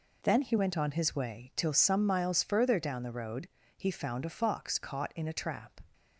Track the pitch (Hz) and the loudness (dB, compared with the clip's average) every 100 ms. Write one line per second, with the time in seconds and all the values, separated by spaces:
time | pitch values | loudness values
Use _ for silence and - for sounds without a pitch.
0 | _ _ - 226 269 220 190 175 147 147 | _ _ 4 4 4 2 2 0 0 0
1 | 160 143 120 107 123 - 160 143 - 196 | 0 0 -4 -6 -8 -2 0 2 4 4
2 | 208 185 180 180 - 208 247 196 147 127 | 4 2 2 0 2 2 4 2 0 -4
3 | 123 120 110 120 170 _ _ _ 190 - | -4 -4 -4 -6 -8 _ _ _ -4 -2
4 | 135 120 160 - 226 151 - - - 139 | -4 -4 -4 -2 -2 -2 -4 -6 -4 -4
5 | 143 - 156 160 170 127 110 - - _ | -4 -4 -4 -4 -6 -6 -12 -18 -20 _
6 | _ | _